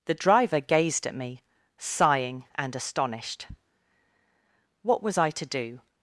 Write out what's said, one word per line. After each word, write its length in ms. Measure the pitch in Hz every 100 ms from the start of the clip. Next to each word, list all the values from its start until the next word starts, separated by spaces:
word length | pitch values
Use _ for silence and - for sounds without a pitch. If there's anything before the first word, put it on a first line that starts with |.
The 80 | -
driver 460 | 156 185 220 240 151
gazed 460 | 135 160 165 147
at 100 | -
me, 260 | 131 123 123 _ _ _ _
sighing 680 | - - 160 139 127 127 -
and 200 | - 139
astonished. 720 | 127 - - 135 113 - - - - _ _ _ _ _ _ _ _ _ _ _ _
What 200 | 214 -
was 140 | 214 185
I 140 | 156
to 140 | -
do 360 | 143 135 117 123 _ _